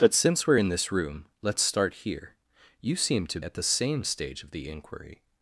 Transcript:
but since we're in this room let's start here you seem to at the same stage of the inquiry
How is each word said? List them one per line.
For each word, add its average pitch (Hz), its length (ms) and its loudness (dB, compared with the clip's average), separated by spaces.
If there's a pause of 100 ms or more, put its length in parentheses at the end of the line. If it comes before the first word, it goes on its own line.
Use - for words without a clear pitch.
but - 140 8
since - 320 2
we're 143 100 6
in 101 140 4
this - 220 -2
room 76 340 -2 (160)
let's 104 200 0
start - 300 2
here - 440 -8 (440)
you 147 160 -2
seem 104 320 0
to - 140 -6
at - 140 -10
the 90 80 -4
same 135 400 0
stage 67 400 -6
of 71 80 -18
the 73 180 -8
inquiry 76 540 -14 (180)